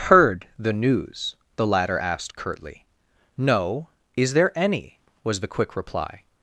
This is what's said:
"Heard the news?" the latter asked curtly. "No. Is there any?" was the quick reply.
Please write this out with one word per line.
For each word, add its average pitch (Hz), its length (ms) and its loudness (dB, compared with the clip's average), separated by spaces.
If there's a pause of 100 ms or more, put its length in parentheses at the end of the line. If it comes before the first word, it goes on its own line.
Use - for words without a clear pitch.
"Heard 135 420 6 (100)
the 110 160 -2
news?" 110 640 -2 (220)
the 110 100 0
latter 92 320 0
asked 87 400 -6
curtly. - 500 -12 (500)
"No. 123 540 -2 (260)
Is 127 200 0
there 170 200 4
any?" 170 440 -4 (240)
was 107 160 -2
the 98 80 -6
quick - 300 -4
reply. 90 480 -8 (200)